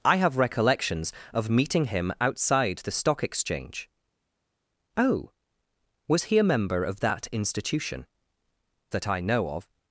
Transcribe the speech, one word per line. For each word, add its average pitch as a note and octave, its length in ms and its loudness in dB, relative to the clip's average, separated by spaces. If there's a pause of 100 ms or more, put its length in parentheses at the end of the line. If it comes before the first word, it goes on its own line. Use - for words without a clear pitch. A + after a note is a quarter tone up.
"I D#3 120 6
have F3+ 220 2
recollections A#2 760 2 (180)
of A2+ 180 -2
meeting C#3+ 360 2
him F#2 340 -2
outside B2 600 0
the - 120 -6
Stock - 320 0
Exchange." - 640 -6 (1080)
"Oh! A3 360 2 (760)
Was D#3+ 180 2
he G#3+ 120 4
a G#3+ 60 6
member G2 400 2
of G2 160 -4
that G#2 320 -2
institution?" G#2 760 -4 (840)
"That G2+ 160 -4
I F#2+ 140 -2
know G2 280 0
of." D#2 200 -8 (220)